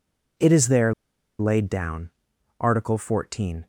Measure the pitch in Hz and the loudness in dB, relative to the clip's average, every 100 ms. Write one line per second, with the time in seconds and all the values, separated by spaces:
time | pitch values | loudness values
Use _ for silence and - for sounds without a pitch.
0 | _ _ _ _ 160 165 120 127 113 110 | _ _ _ _ 4 4 4 2 2 0
1 | _ _ _ - 107 110 101 95 85 80 | _ _ _ -4 0 0 0 -4 -6 -8
2 | 85 _ _ _ _ _ 117 110 - 110 | -12 _ _ _ _ _ -2 0 -2 -6
3 | - 107 - - 95 82 | -2 -6 -6 -8 -6 -6